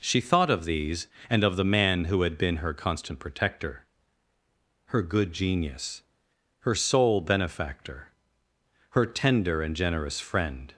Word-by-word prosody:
She 125 - +3
thought 175 +10 +4
of 85 - +1
these 80 +1 -3 0.2
and 110 -3 +3
of 100 -3 +3
the 95 - +1
man 95 -3 +4
who 95 +1 +1
had 80 -3 -1
been 85 -3 +1
her 75 - -4
constant - - -5
protector, - - -4 1.0
her - - 0
good 100 -1 0
genius, 85 -7 -3 0.6
her - - 0
sole 120 -7 +4
benefactor, 90 -1 -3 0.8
her 120 - +3
tender 115 - +1
and 80 0 -3
generous 80 -4 -2
friend. 65 -5 -3
90 Hz, 140 wpm, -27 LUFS, 80-105 Hz, 1.0 s, thought